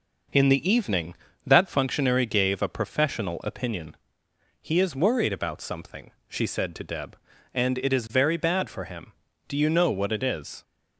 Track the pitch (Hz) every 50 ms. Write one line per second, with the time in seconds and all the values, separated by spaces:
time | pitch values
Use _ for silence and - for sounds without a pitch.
0 | _ _ _ _ _ _ - 143 139 135 139 139 - 175 220 247 202 - 101 87
1 | 82 85 - _ - _ _ _ _ 120 131 160 190 - - 139 131 131 - -
2 | 139 127 123 127 127 110 - 101 98 95 98 92 104 98 - - 104 - - -
3 | 151 147 - - 104 92 85 - - 107 - - - 120 110 90 80 82 - _
4 | _ _ _ _ _ _ _ _ _ _ _ _ _ - 156 175 190 175 131 131
5 | 156 214 254 254 160 110 98 90 87 82 76 - - - - 82 80 - - 78
6 | - - _ _ _ _ - - 110 104 - - 98 87 82 - - - 82 78
7 | 73 - - _ _ _ - - _ _ _ 120 123 127 127 127 127 139 135 127
8 | 110 110 113 131 135 156 170 160 - 165 180 190 - - - 107 90 87 90 82
9 | 85 - _ _ _ _ _ _ _ _ 143 143 147 156 160 170 180 147 104 95
10 | 98 101 110 104 131 131 98 78 69 - - - _ _ _ _ _ _ _